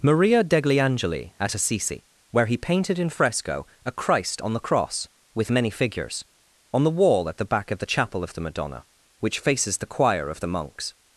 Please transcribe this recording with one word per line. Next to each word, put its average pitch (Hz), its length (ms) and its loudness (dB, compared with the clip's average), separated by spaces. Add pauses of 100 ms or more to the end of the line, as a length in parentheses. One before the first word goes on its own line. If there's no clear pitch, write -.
Maria 190 400 6
degli 143 360 4
Angeli 104 600 0
at 101 140 -2
Assisi, - 500 -2 (280)
where 117 160 4
he 117 100 0
painted 180 400 0
in 175 100 -2
fresco 113 600 -2 (180)
a 127 60 -4
Christ - 500 -2
on 110 140 -2
the 113 60 -2
Cross, - 500 -2 (240)
with 113 180 0
many 120 200 4
figures, 98 540 -4 (480)
on 131 120 2
the 160 60 4
wall 151 380 4
at 82 100 -8
the 110 60 -2
back 104 280 -2
of 95 80 -6
the - 60 -4
Chapel 107 360 -2
of 87 120 -8
the - 60 -8
Madonna, 78 440 -6 (340)
which - 220 -2
faces 131 380 -2
the - 80 -8
choir 95 420 0
of 80 100 -6
the - 80 -6
monks. 85 480 -6 (220)